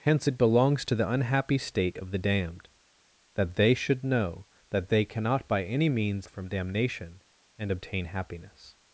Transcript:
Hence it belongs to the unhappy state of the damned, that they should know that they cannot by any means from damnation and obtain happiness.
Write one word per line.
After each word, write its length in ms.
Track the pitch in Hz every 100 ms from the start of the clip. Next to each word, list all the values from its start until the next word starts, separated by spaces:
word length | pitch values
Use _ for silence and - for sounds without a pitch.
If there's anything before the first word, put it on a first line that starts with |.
Hence 240 | - 156 -
it 100 | 127
belongs 460 | 117 117 135 143
to 100 | -
the 120 | 113 101
unhappy 520 | 127 120 135 - 135
state 380 | - 110 92 -
of 100 | 92
the 80 | 95
damned, 520 | 101 101 85 87 - _ _ _ _ _ _
that 180 | - 92
they 220 | 90 107
should 280 | 127 - 127
know 440 | 131 127 92 85 - _ _
that 180 | 101 92
they 160 | 110
cannot 420 | 104 113 110 131 -
by 160 | 101
any 260 | 92 123 160
means 380 | 120 107 101 -
from 200 | - 92
damnation 760 | 98 92 98 123 - 85 90 _ _ _ -
and 140 | 104
obtain 340 | 92 - 95 85
happiness. 720 | 95 95 87 - - - _ _